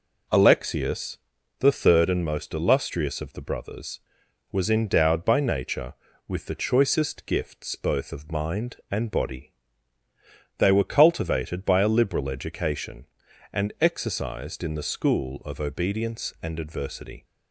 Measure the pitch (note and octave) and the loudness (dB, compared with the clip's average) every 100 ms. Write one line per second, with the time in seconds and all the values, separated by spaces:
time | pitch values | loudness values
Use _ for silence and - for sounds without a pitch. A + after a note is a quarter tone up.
0 | _ _ _ G2+ G#2 D#3 - D2+ C2+ - | _ _ _ 6 6 6 0 -4 -2 -4
1 | - - _ _ _ _ C#3 - F#2 E2 | -8 -14 _ _ _ _ 2 4 6 6
2 | E2+ F2+ D#2+ D2+ - D#2+ F2 C3+ - E2+ | 4 2 0 -4 -4 -2 2 2 0 -2
3 | D2 - C#2 - C#2 C2 - - - - | -2 -4 -10 -10 -6 -6 -6 -12 -12 -16
4 | _ _ _ _ _ G2 F#2 A2 G#2+ F2+ | _ _ _ _ _ -4 0 0 2 4
5 | D#2+ E2 G#2 C3 C3+ C#2+ B1+ - B1 - | 4 2 2 2 2 -2 -4 -6 -8 -12
6 | _ _ - F2 - D#2+ - B2+ C#3 - | _ _ -6 -6 -4 -6 0 2 4 0
7 | D3+ - - D#2 - - - - E2 D2 | -2 -6 -2 -2 -2 -14 -12 -4 -2 -2
8 | - D2 D2+ D#2+ D#2 F#2 B2 - _ G#2 | -4 -10 -6 -4 -2 -4 -6 -10 _ -4
9 | A#2 D#2 B1+ C2 - _ _ _ _ _ | -2 -2 -2 -6 -14 _ _ _ _ _
10 | _ _ _ - _ _ G2+ G2 G2 - | _ _ _ -20 _ _ 4 4 4 6
11 | D#3+ - E2+ C2+ - F#2 F#2+ F#2 G#2 A2+ | 6 6 -2 -2 -2 -4 2 2 4 2
12 | G#2+ D#2+ C2+ C2+ E2 - E2 D2 - A1+ | 2 0 -4 -6 -8 -4 -2 -2 -8 -14
13 | - _ _ _ - - G2+ - C4+ - | -18 _ _ _ -8 -4 -4 2 0 0
14 | - - B1+ A#1 C#2+ - D#2 D2+ - - | -6 -4 -6 -6 -10 -6 -4 -4 -6 -2
15 | C#3+ G2+ C2 C2+ - C#2+ D2 C#2 F#2 G#2 | 0 0 -2 -8 -8 -4 -4 -2 -4 -2
16 | A2+ A2+ - _ E2 E2 D2 D2 C#2 - | -4 -6 -12 _ -8 -6 -6 -6 -6 -8
17 | A#1+ A1+ _ _ _ | -14 -14 _ _ _